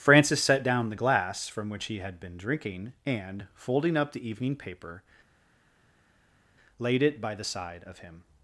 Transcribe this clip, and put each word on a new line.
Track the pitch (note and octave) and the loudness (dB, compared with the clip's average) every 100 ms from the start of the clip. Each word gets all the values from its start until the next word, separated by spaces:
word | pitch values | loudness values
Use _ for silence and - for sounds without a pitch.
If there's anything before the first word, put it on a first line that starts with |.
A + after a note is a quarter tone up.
Francis | - D3 D3 D3 | 10 8 8 2
set | - C3+ | 2 2
down | B2+ B2 A2+ | 2 0 -2
the | |
glass | G#2 A#2+ B2 F#2 G2 - | 0 2 2 0 -8 -10
from | - G#2 | -8 -8
which | G2+ - | -8 -8
he | G#2+ | -8
had | F#2+ F2 | -8 -10
been | F#2 F2 | -14 -8
drinking, | G2+ D3+ G#2+ F2+ G#2+ - - | -4 -2 -4 -8 -12 -8 -4
and, | A#2+ F#2 G2 G2 | -4 -6 -12 -14
folding | _ - B2+ E3 D#3 | _ -2 0 2 0
up | D3 | -2
the | A#2 A#2+ | -6 -8
evening | G#2+ B2+ | -4 -4
paper, | C#3 G2+ F2+ E2 F2 _ - _ _ _ _ _ _ _ _ _ _ _ _ _ _ _ _ | -4 -10 -14 -14 -16 _ -20 _ _ _ _ _ _ _ _ _ _ _ _ _ _ _ _
laid | A#2+ B2+ | 0 4
it | D3 D3 | 4 2
by | G#2+ | -8
the | G#2 | -6
side | A2 G2 F2 E2+ E2+ | -8 -8 -10 -12 -16
of | F#2 | -18
him. | F2 E2 _ _ | -18 -20 _ _